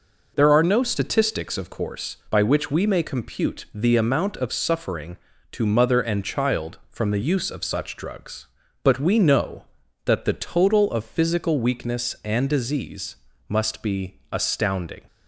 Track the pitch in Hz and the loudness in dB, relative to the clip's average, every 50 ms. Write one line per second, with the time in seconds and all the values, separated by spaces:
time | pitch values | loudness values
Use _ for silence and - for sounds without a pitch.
0 | _ _ _ _ _ _ _ - 143 151 147 151 160 175 196 233 262 - - - | _ _ _ _ _ _ _ 4 6 6 6 6 6 4 2 2 0 0 -2 -2
1 | 135 - - - 214 - - - 85 - - 98 85 - - - 90 78 69 - | -2 2 2 2 2 2 -2 -6 -6 -6 -6 -6 -6 -8 -6 -6 -6 -6 -6 -10
2 | - - - _ _ - - 107 104 107 139 147 - - 139 165 196 214 196 180 | -12 -12 -12 _ _ 0 2 2 4 4 2 2 2 0 0 0 2 2 2 0
3 | 156 - 139 127 110 - - - 175 - - - - - - 104 110 120 120 117 | 0 -2 -4 -4 -4 -6 -4 -2 -2 -2 -2 -6 -16 -12 -6 0 2 4 4 4
4 | 110 113 131 151 180 202 - - 131 123 - - - - 165 160 - - 90 78 | 4 2 0 0 -2 -4 -2 -4 -6 -4 -4 -6 -2 -2 -2 -2 -2 -6 -6 -6
5 | 76 82 90 - _ _ _ _ _ _ - - 113 104 104 120 123 123 127 123 | -6 -10 -12 -14 _ _ _ _ _ _ -6 -2 0 2 4 4 4 4 4 2
6 | - 117 104 101 98 - - - 135 139 110 82 78 82 - - - _ _ - | 2 0 -2 -2 -2 -2 -4 -2 0 0 0 -2 -2 -6 -10 -14 -20 _ _ -2
7 | 113 101 104 104 107 151 190 185 - - - 90 - - - 87 78 - - - | 0 0 0 0 0 0 0 0 -2 -6 -8 -8 -6 -4 -4 -4 -6 -8 -10 -10
8 | - 73 60 - - - - - - _ _ _ _ _ _ _ _ 151 - 123 | -10 -10 -10 -12 -14 -16 -18 -18 -18 _ _ _ _ _ _ _ _ 2 2 2
9 | 139 170 214 226 190 147 143 113 80 73 71 - - _ _ _ _ _ _ _ | 2 2 4 4 6 6 4 4 2 -2 -8 -14 -16 _ _ _ _ _ _ _
10 | _ - 113 - - - 95 - - - - 175 180 202 214 208 208 - - 113 | _ 0 0 2 2 -2 -2 -2 -6 -2 2 2 2 4 4 4 2 2 0 -4
11 | 104 - - - 165 165 170 170 - - - - 113 123 123 - - 120 120 120 | -4 -4 -2 0 0 2 0 0 0 0 0 2 2 0 0 0 -4 -4 -4 -4
12 | - - - - - 107 107 120 135 135 151 139 117 120 147 135 87 - 82 95 | -4 -6 -8 -8 -4 -2 0 0 0 2 0 -2 0 -2 -4 -4 -4 -6 -10 -12
13 | - - - _ _ - _ _ _ _ 107 110 107 - - - - 104 98 98 | -12 -14 -14 _ _ -20 _ _ _ _ 0 0 0 0 -6 -4 -2 -2 0 0
14 | 95 92 - _ _ _ - 90 - - - - 107 98 95 92 87 78 - - | -2 -6 -8 _ _ _ -6 -4 -4 -4 -2 -2 0 0 0 -2 -4 -6 -8 -14
15 | - _ _ _ _ | -16 _ _ _ _